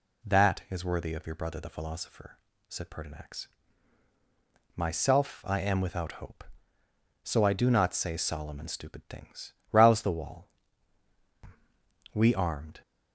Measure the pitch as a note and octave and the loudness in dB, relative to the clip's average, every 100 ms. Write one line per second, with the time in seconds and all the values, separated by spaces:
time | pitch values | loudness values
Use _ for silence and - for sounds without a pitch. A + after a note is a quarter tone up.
0 | _ _ G2+ G2 G2+ - - F2+ F2+ F2 | _ _ 2 6 6 4 -6 -6 -2 -2
1 | D#2+ D#2 E2 D#2+ E2 - - - D#2+ E2+ | -2 -6 -6 -6 -6 -6 -10 -8 -8 -8
2 | - - - - _ _ _ - - - | -10 -16 -20 -20 _ _ _ -12 -10 -10
3 | D#2 D2 - - - _ _ _ _ _ | -12 -14 -14 -16 -16 _ _ _ _ _
4 | _ _ _ _ _ _ _ - E2+ - | _ _ _ _ _ _ _ -4 -4 0
5 | - C3+ C#3+ - - G2 F#2+ F#2+ F#2 F2+ | 2 2 0 -10 -4 -2 0 0 0 -4
6 | E2 - - - - - _ _ _ _ | -6 -10 -14 -14 -18 -20 _ _ _ _
7 | _ _ - A#2 G#2 G2 B2 A#2 F2+ - | _ _ -2 2 2 2 4 4 4 0
8 | F2 E2 - D#2 D2+ D2 D2+ - D#2 - | -4 -4 -4 -4 -6 -8 -10 -10 -12 -14
9 | _ - - - - _ _ G#2+ A2+ A2 | _ -16 -16 -18 -18 _ _ 8 8 8
10 | G2+ E2 D2 D2+ - _ _ _ _ _ | 0 -4 -6 -12 -20 _ _ _ _ _
11 | _ _ _ _ - - _ _ _ _ | _ _ _ _ -20 -20 _ _ _ _
12 | - G#2+ A2+ G2+ F2 D2+ D#2 - _ _ | -8 2 4 4 -2 -4 -10 -18 _ _
13 | _ | _